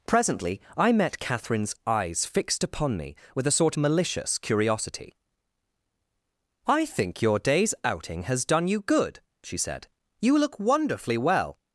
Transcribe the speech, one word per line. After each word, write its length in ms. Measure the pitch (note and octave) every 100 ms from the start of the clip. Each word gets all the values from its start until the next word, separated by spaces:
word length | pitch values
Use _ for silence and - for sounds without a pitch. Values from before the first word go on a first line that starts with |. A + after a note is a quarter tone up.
Presently 540 | - A#3 A#3+ F2+ F2 G2 -
I 160 | - G#3
met 280 | A3+ E3+ -
Catherine's 560 | - A#2+ - A2 G#2 - -
eyes 380 | A2 F2+ E2+
fixed 380 | - F#3+ - -
upon 340 | F3 - D3 G2
me 180 | C#2+ - -
with 100 | -
a 60 | C3+
sort 260 | - D#3+ D#3
malicious 600 | D3 D#3+ E3+ - - -
curiosity. 760 | - G#2+ A2 A2 - - - _ _ _ _ _ _ _ _ _ _ _ _ _ _ _ -
"I 180 | D4
think 360 | D#4+ - F#2 -
your 180 | A2+ G#2
day's 340 | C3+ D3+ A3 -
outing 400 | - F2+ - E2+
has 220 | F#2 B2+
done 220 | - D#3+ F3
you 140 | G#3
good," 400 | - D4+ F#2+ - _ _
she 140 | - F2
said 300 | - C2+ - _ _ _
"You 180 | A3+ D4
look 220 | D4 -
wonderfully 580 | G3+ D4 D4 A#2 - A#2
well!" 400 | C#3 F3+ D2+ - _